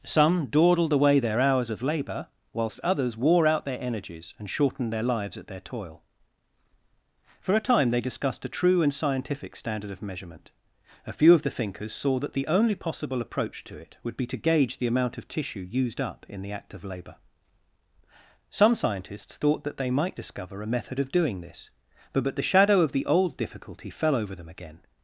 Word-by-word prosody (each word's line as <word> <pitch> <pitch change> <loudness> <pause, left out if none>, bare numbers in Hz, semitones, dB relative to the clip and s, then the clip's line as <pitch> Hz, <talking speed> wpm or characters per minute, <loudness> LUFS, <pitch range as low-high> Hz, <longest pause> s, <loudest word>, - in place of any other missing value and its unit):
Some 155 0 +4
dawdled 165 +2 +4
away 145 0 +6
their 115 -2 0
hours 130 -2 +3
of 110 0 -5
labour, 145 +2 -3 0.3
whilst 115 -1 -3
others 135 - 0
wore 160 +8 +4
out 155 0 +2
their 130 -2 -4
energies 100 -9 -7
and 105 -2 -9
shortened 135 -3 0
their 110 -1 -2
lives 115 -5 -2
at - - -13
their 95 -2 -9
toil. 95 -5 -10 1.4
For 190 - +1
a 220 - +3
time 215 - +3
they 120 0 +1
discussed 130 +1 -4
a - - -4
true 180 -1 +3
and 145 -3 +3
scientific 140 0 -3
standard 105 -3 -5
of 95 -1 -11
measurement, 90 -5 -10 0.6
A - - -6
few 165 +3 +9
of 165 - +5
the 140 - -1
thinkers 105 -3 -6
saw 135 -2 0
that 145 - -5
the 135 0 -1
only 210 +6 +3
possible 150 -8 -4
approach 120 - -5
to - - -13
it - - -18
would 120 - -6
be 125 - -3
to - - -4
gauge 160 -6 +2
the 125 - -1
amount 125 +1 0
of - - -10
tissue 110 - -5
used 125 +3 -2
up - - -5
in 100 -2 -9
the 100 - -8
act 105 - -9
of 95 - -13
labour. 95 -2 -10 1.4
Some 220 +3 +6
scientists 100 - -5
thought 150 +1 +1
that 145 - -6
they 130 -2 -2
might 150 +9 0
discover 95 +3 -7
a - - -7
method 125 +3 -3
of 135 -1 -3
doing 150 - +1
this; 85 0 -14 0.4
but 135 - 0
but 135 - -2
the - - -1
shadow 195 0 +6
of 155 - +1
the 135 - -1
old 180 -1 +2
difficulty - - -8
fell 155 -2 +1
over 105 -6 -3
them 85 -2 -15
again. 80 -1 -15
130 Hz, 200 wpm, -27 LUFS, 105-150 Hz, 1.4 s, few